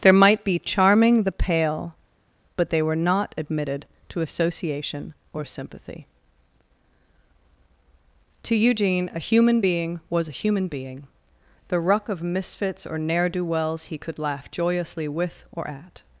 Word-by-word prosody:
There 190 Hz, -, +10 dB
might 195 Hz, +2 st, +8 dB
be 185 Hz, -3 st, +1 dB
charming 210 Hz, +6 st, +5 dB
the 190 Hz, -, 0 dB
pale, 165 Hz, -2 st, -1 dB, 0.6 s
but 175 Hz, -, 0 dB
they 160 Hz, -1 st, +3 dB
were 155 Hz, 0 st, 0 dB
not 180 Hz, +5 st, +1 dB
admitted 150 Hz, -2 st, -4 dB, 0.2 s
to 170 Hz, -, -4 dB
association 160 Hz, -2 st, -2 dB, 0.2 s
or 150 Hz, 0 st, -5 dB
sympathy. 130 Hz, -, -9 dB, 2.4 s
To 230 Hz, -, +1 dB
Eugene 205 Hz, -6 st, +2 dB
a 165 Hz, -, -4 dB
human 230 Hz, +6 st, +4 dB
being 170 Hz, -4 st, 0 dB
was 170 Hz, -1 st, 0 dB
a 145 Hz, -, -9 dB
human 205 Hz, -3 st, 0 dB
being. 135 Hz, -2 st, -9 dB, 0.6 s
The 175 Hz, -, +1 dB
ruck 205 Hz, +5 st, +1 dB
of 185 Hz, -5 st, -4 dB
misfits 185 Hz, +2 st, -3 dB
or 160 Hz, -, -5 dB
ne'er 170 Hz, +3 st, +1 dB
do 180 Hz, 0 st, -3 dB
wells 160 Hz, -1 st, -2 dB
he 160 Hz, -, -7 dB
could 155 Hz, +2 st, -9 dB
laugh 145 Hz, -2 st, -4 dB
joyously 170 Hz, -2 st, -2 dB
with 170 Hz, +4 st, -5 dB
or 165 Hz, -, -6 dB
at. 150 Hz, +5 st, -13 dB
170 Hz, 145 wpm, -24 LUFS, 155-190 Hz, 2.4 s, There